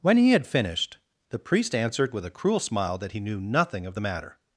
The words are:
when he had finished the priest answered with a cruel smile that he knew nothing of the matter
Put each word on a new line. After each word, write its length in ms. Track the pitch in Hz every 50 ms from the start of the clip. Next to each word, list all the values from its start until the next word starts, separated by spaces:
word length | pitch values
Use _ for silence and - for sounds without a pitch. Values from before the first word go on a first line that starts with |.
when 160 | - 180 226
he 140 | 240 240 254
had 160 | 254 185 127
finished 500 | - - 135 107 87 82 - - - - _ _ _ _ _ _ _
the 80 | -
priest 380 | 113 _ - 175 214 226 - -
answered 360 | 117 113 113 - - 139 123
with 140 | 113 104 87
a 60 | 90
cruel 280 | _ - - 190 220 131
smile 380 | - - 117 101 98 87 90
that 140 | 92 101 95
he 80 | - 107
knew 200 | 101 104 107 98
nothing 460 | 95 104 120 156 175 - - 95 87
of 80 | 95 95
the 80 | 107
matter 380 | 104 101 92 82 76 - - _ _ _ _